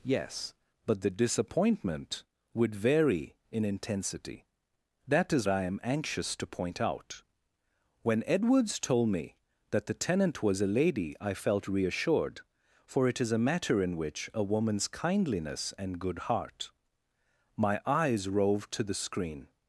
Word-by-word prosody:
Yes; - - -2 0.3
but 110 -4 +1
the 100 - +1
disappointment 120 - +1 0.3
would 115 -1 +2
vary 120 - +3 0.2
in 110 - -1
intensity. 100 -1 -4 0.6
That 180 +1 +3
is 135 -10 +3
I 95 -1 +2
am 95 +2 -3
anxious 140 +5 -1
to - - -6
point 90 -1 -6
out. - - -3 0.8
When 115 -1 +2
Edwards 230 +2 +4
told 120 -4 +3
me 90 -5 -3 0.3
that - - +1
the - - -2
tenant 180 -3 +1
was 100 -2 +2
a 100 -1 +2
lady 125 - +2
I 100 -1 -2
felt 100 +3 0
reassured, 95 -2 +1 0.5
for 130 -2 +3
it 125 - 0
is 115 -3 0
a 115 - +3
matter 135 - +2
in 90 -2 -1
which 75 -2 -5
a 110 - 0
woman's 105 0 +1
kindliness 160 - -1
and 95 -2 -6
good 90 -1 -4
heart" - - -3 0.9
My 105 -1 +2
eyes 130 -8 +2
roved 100 +1 +1
to 120 - -1
the 100 -3 -4
screen. 80 -11 -4
105 Hz, 145 wpm, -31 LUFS, 95-130 Hz, 0.9 s, Edwards